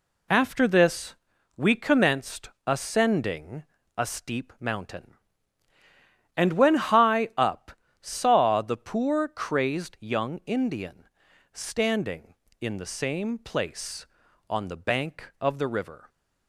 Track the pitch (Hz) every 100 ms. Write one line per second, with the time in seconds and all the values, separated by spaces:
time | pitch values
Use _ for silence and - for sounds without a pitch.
0 | _ _ _ 208 262 - 247 185 170 -
1 | - - _ _ _ - 165 233 - 277
2 | 165 135 - - - _ - 135 - 220
3 | 226 196 107 80 78 139 - _ _ -
4 | 120 - - 120 - _ 120 107 87 90
5 | - _ _ _ _ _ _ _ _ _
6 | _ _ _ - 180 165 277 311 - 220
7 | 226 220 226 - 120 85 - - _ _
8 | - - 247 226 117 107 110 117 - 220
9 | 262 302 302 - - 147 131 156 175 _
10 | 107 113 117 170 - 247 254 123 90 -
11 | _ _ _ _ _ - - - 220 220
12 | 127 82 - _ _ _ 117 101 90 -
13 | 135 160 208 233 - 151 87 - - -
14 | - _ _ _ _ 107 98 85 101 123
15 | 156 - - _ 135 139 139 113 85 76
16 | - _ _ _